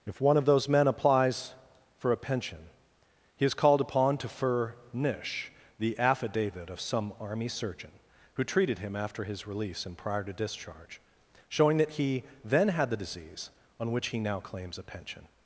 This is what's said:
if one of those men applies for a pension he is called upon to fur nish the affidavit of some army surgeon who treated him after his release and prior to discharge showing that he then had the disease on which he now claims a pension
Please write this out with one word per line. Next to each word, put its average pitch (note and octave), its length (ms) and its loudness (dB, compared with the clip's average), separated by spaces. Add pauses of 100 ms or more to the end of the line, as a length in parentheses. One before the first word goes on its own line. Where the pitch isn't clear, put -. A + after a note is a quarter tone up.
if G#2 140 -8
one C#3+ 180 6
of C#3 80 2
those C#3 220 6
men C#3+ 200 6
applies C3 640 2 (440)
for B2 140 0
a A2+ 60 2
pension E2+ 520 -6 (680)
he C#3 100 2
is C3+ 80 2
called C#3+ 280 6
upon C3+ 380 2
to - 80 -6
fur A#2+ 480 -2 (180)
nish B2 580 -4 (260)
the A2 200 0
affidavit G#2+ 720 0
of F#2 120 -10
some G#2 380 -2
army A2 280 -4
surgeon - 440 -8 (440)
who C3+ 80 0
treated C#3 360 0
him G2+ 160 -6
after G#2 300 -4
his G2+ 220 -8
release G2+ 380 -6
and F2 120 -10
prior G#2 260 -4
to F#2+ 100 -8
discharge E2+ 680 -10 (480)
showing D#3 280 4
that D#3 140 2
he C3+ 320 -2 (200)
then D3+ 260 4
had D#3+ 200 0
the A#2 80 0
disease F2 540 -12 (280)
on A2+ 120 -2
which A#2+ 160 -2
he A#2 120 -4
now G#2 200 -2
claims F#2 380 -10
a F#2+ 60 -12
pension - 440 -14 (180)